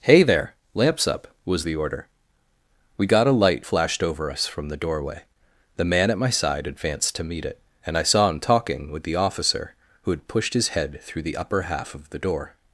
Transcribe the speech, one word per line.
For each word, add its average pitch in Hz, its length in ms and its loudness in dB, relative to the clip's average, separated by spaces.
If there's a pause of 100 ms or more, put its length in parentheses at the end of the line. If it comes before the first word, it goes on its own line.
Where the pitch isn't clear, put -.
"'Hey, 147 200 8
there! 92 320 2 (180)
lamps 147 340 2
up!' - 200 -4 (180)
was 87 200 -2
the 80 120 -2
order. 73 320 -4 (920)
We 98 80 2
got 110 180 6
a 139 60 6
light 98 340 4
flashed - 400 0
over 78 260 -4
us 71 160 -6
from 73 240 -8
the 73 80 -6
doorway. 76 440 -4 (560)
"The 95 80 0
man 90 260 2
at 98 80 -2
my 123 120 0
side 71 360 -2
advanced - 480 -4
to 87 100 -6
meet 82 200 -6
it, - 160 -8 (260)
and 80 100 -4
I 82 60 2
saw 104 260 4
him 78 120 -2
talking 76 500 0
with 73 140 -8
the 82 100 -4
officer - 600 -2 (280)
who 92 80 -2
had 78 160 -4
pushed - 280 -4
his 120 140 2
head 71 340 -4
through - 200 -8
the 73 140 -6
upper 92 260 -2
half 80 320 -6
of 76 160 -18
the - 80 -10
door. 82 380 -4 (160)